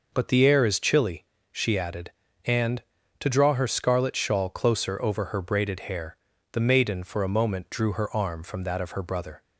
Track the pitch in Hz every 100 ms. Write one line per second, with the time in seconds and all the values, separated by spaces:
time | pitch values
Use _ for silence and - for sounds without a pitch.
0 | _ - 117 127 135 143 117 - - 151
1 | 107 82 _ _ _ - - 98 87 87
2 | 87 _ _ _ - 120 117 123 _ _
3 | _ _ 143 123 143 127 127 - - 123
4 | 127 - - 101 92 - 123 110 - 98
5 | 110 101 98 101 87 104 101 92 - 90
6 | 80 - _ _ _ 113 117 131 113 92
7 | 90 107 95 104 113 95 87 - 110 98
8 | 107 107 95 82 82 98 90 92 90 98
9 | 87 90 82 76 _